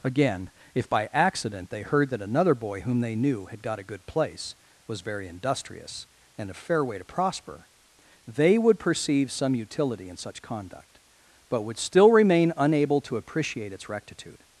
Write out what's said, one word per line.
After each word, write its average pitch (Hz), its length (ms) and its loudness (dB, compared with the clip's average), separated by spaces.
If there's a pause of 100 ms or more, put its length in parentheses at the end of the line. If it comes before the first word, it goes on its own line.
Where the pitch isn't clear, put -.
Again, 123 460 0 (240)
if 123 160 -2
by 110 240 0
accident 110 560 -2
they 107 140 -10
heard 143 260 2
that 120 120 -4
another 143 340 2
boy 101 260 -8
whom 120 200 0
they 113 140 -4
knew, 113 300 -2
had 104 160 -16
got 110 180 -6
a 101 40 -16
good 101 220 -14
place, 113 500 -6 (320)
was 107 140 -8
very 101 260 -8
industrious, 90 800 -8 (300)
and 104 120 -10
a 95 60 -12
fair 160 280 -2
way 117 140 -4
to 90 60 -12
prosper, - 640 -6 (600)
they 151 300 4
would 226 220 4
perceive 143 520 0
some 135 240 0
utility 113 540 -4
in 90 80 -14
such - 240 -14
conduct, - 580 -12 (500)
but 120 140 0
would 113 140 -8
still 202 340 8
remain 175 460 6
unable 147 440 2
to - 160 -6
appreciate 107 560 -6
its - 160 -16
rectitude. - 540 -14 (160)